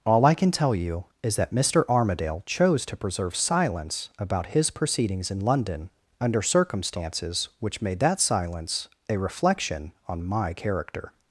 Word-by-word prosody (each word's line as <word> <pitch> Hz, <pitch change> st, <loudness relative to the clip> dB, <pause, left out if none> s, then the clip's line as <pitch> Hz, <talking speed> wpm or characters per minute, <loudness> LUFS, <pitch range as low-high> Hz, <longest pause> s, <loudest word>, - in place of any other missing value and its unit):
All 115 Hz, +4 st, +6 dB
I 145 Hz, -, +9 dB
can 185 Hz, +3 st, +3 dB
tell 155 Hz, -8 st, +2 dB
you 85 Hz, -2 st, -4 dB, 0.2 s
is 110 Hz, -3 st, 0 dB
that -, -, -1 dB
Mister 135 Hz, +6 st, +4 dB
Armadale 90 Hz, -10 st, +1 dB
chose 175 Hz, -9 st, +3 dB
to -, -, -7 dB
preserve 95 Hz, -2 st, -4 dB
silence 140 Hz, -, 0 dB
about 95 Hz, -, -4 dB
his 155 Hz, 0 st, +4 dB
proceedings 110 Hz, -, -1 dB
in 100 Hz, 0 st, -5 dB
London, 100 Hz, -, -1 dB, 0.3 s
under 115 Hz, -2 st, +1 dB
circumstances 90 Hz, -, 0 dB
which 110 Hz, +1 st, -5 dB
made 95 Hz, -3 st, -3 dB
that 190 Hz, -, +3 dB
silence 85 Hz, -, 0 dB, 0.2 s
a 110 Hz, -, -1 dB
reflection 95 Hz, -, -1 dB, 0.2 s
on 85 Hz, -1 st, -6 dB
my 100 Hz, -2 st, -2 dB
character. -, -, -5 dB
100 Hz, 155 wpm, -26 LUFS, 90-135 Hz, 0.3 s, I